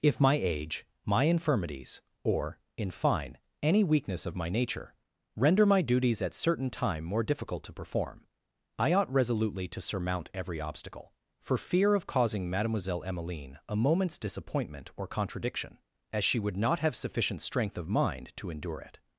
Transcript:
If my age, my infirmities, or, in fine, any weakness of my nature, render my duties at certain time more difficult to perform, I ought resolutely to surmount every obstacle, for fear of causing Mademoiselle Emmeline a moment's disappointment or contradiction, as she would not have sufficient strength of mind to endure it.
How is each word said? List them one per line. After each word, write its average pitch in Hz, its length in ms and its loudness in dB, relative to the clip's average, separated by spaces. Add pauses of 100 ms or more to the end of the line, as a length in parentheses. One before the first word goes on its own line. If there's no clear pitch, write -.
If 151 180 4
my 135 140 6
age, 82 540 -2 (180)
my 104 200 4
infirmities, 104 760 0 (220)
or, 80 360 0 (160)
in 104 140 -4
fine, 85 480 -2 (240)
any 185 220 4
weakness 147 420 0
of 85 100 -4
my 87 140 -2
nature, 110 460 -2 (400)
render 170 280 4
my 202 200 6
duties 123 400 2
at 87 100 -2
certain 135 380 0
time 85 320 -2
more 95 180 0
difficult 104 440 -2
to - 80 -14
perform, 82 520 -4 (540)
I 135 140 2
ought 190 200 0
resolutely 113 540 0
to 95 140 -6
surmount 90 520 -2
every 87 260 -6
obstacle, - 540 -8 (260)
for - 180 0
fear 196 360 2
of 202 140 0
causing 107 420 2
Mademoiselle 92 540 0
Emmeline 85 560 -6 (100)
a 107 60 -2
moment's 160 440 2
disappointment 107 800 -6
or 98 100 -6
contradiction, - 760 -6 (340)
as 107 100 0
she - 160 2
would 101 160 -2
not 123 240 0
have 156 160 0
sufficient 107 460 -2
strength - 360 -2
of 82 120 -6
mind 98 480 0
to 92 120 -6
endure 78 300 -4
it. - 200 -16 (180)